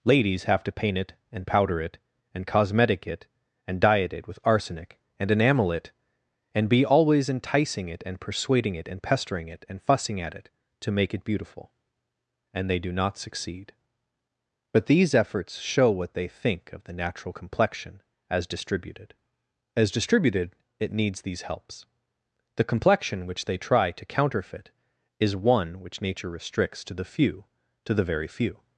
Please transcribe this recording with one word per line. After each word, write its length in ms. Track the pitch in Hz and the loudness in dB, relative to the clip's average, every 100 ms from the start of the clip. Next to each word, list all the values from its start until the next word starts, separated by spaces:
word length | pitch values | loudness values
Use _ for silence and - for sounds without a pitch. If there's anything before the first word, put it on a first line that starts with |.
Ladies 420 | - - 101 92 | 4 4 4 -2
have 180 | - 95 | 0 0
to 80 | - | 0
paint 260 | - 107 92 | -2 -2 -2
it, 160 | 95 - _ | -4 -10 _
and 140 | 98 | -10
powder 340 | 92 104 98 82 | 0 2 2 0
it, 200 | 82 - _ _ _ | -4 -8 _ _ _
and 140 | 90 92 | -10 0
cosmetic 580 | 107 101 107 117 95 | 2 4 4 4 2
it, 220 | - 82 - _ _ _ - | -4 -12 -12 _ _ _ -8
and 120 | 92 | 4
diet 340 | 107 107 90 | 4 6 2
it 140 | 80 - | -4 -10
with 120 | - | -2
arsenic, 560 | 113 110 - 82 92 - _ _ | 2 2 0 -10 -12 -20 _ _
and 100 | 98 | 0
enamel 420 | 107 117 139 92 | 4 4 4 2
it, 200 | 82 - _ _ _ _ _ _ | -2 -6 _ _ _ _ _ _
and 120 | 107 107 | -2 4
be 160 | 123 | 4
always 460 | 139 143 156 147 135 | 6 4 6 4 2
enticing 580 | 127 - 143 151 - 90 | -4 0 0 0 -4 -8
it, 140 | 82 | -8
and 160 | 92 90 | -8 -8
persuading 540 | - - - 127 113 | -8 -6 2 2 2
it, 140 | 85 - | -6 -8
and 160 | 95 | -10
pestering 440 | - 135 - 92 82 | 0 0 0 -8 -8
it, 160 | 82 - | -14 -14
and 120 | 95 | -6
fussing 380 | - 139 - 101 | 0 0 0 -6
at 140 | 85 | -6
it, 160 | 98 _ _ _ _ | -10 _ _ _ _
to 100 | - | -4
make 240 | 101 98 | 0 0
it 100 | 98 | -2
beautiful; 480 | - 101 87 - - _ _ _ _ _ _ _ _ | -4 -4 -4 -16 -20 _ _ _ _ _ _ _ _
and 160 | 95 95 | -6 -2
they 120 | 90 | -2
do 120 | 90 | -2
not 240 | 92 95 | -2 -2
succeed. 580 | - - - - 90 98 _ _ _ _ _ _ _ _ _ _ | -2 -12 -10 -10 -12 -16 _ _ _ _ _ _ _ _ _ _
But 160 | 113 - | 0 4
these 260 | 156 180 | 4 6
efforts 460 | 123 104 104 - - | 4 2 -4 -6 -10
show 320 | - - 127 | -2 4 4
what 240 | 95 87 | 4 -4
they 120 | - 90 | -6 -8
think 460 | - 127 90 - | -2 -2 -2 -8
of 120 | - | -18
the 80 | - | -12
natural 400 | 87 87 - 92 | -6 -6 -6 -12
complexion, 720 | - 87 - 110 - 92 95 _ _ _ | -12 -10 0 0 -2 -16 -18 _ _ _
as 160 | 90 87 | -4 -4
distributed. 680 | 87 - 95 85 - 95 - _ _ _ _ _ | -10 -6 -6 -6 -18 -20 -20 _ _ _ _ _
As 160 | - 107 | 0 2
distributed 640 | 117 - 233 147 95 90 _ _ _ | 0 2 2 4 0 -4 _ _ _
it 140 | 107 | -4
needs 300 | 107 104 98 | 0 -2 -2
these 180 | 98 87 | -10 -10
helps. 460 | - 82 _ - _ _ _ _ _ _ _ | -8 -10 _ -20 _ _ _ _ _ _ _
The 80 | - | -4
complexion 640 | - 113 180 196 - 98 90 | -2 2 4 4 0 -8 -8
which 200 | 90 - | -8 -6
they 120 | 92 | -6
try 320 | - 123 92 | 2 2 2
to 140 | - | -4
counterfeit 680 | - - 143 113 - - - _ _ _ _ _ | -6 0 0 -2 -6 -16 -18 _ _ _ _ _
is 160 | 107 | 0
one 460 | 98 110 123 85 90 | 2 4 4 2 -8
which 200 | 92 - | -14 -6
nature 300 | 98 95 92 | -6 -6 -8
restricts 540 | 85 - - 92 - | -10 -6 0 -2 -2
to 100 | - | -12
the 100 | 92 | -10
few 420 | 92 - 120 - - _ _ _ | -8 0 0 0 -18 _ _ _
to 100 | - | -2
the 100 | 104 | 0
very 240 | 87 78 78 | 0 -2 -6
few. 320 | - 113 - _ | -4 -4 -4 _